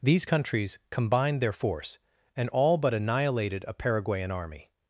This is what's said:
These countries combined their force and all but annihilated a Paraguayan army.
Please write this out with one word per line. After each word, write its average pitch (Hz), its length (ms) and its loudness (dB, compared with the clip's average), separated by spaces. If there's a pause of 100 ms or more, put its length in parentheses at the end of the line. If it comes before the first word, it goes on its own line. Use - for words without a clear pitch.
These 160 220 4
countries 113 560 0 (100)
combined 127 520 2
their 110 120 0
force 92 500 -4 (360)
and 123 140 -2
all 147 260 4
but 143 180 0
annihilated 110 720 0
a - 80 -10
Paraguayan 101 560 -2
army. 82 400 -8 (200)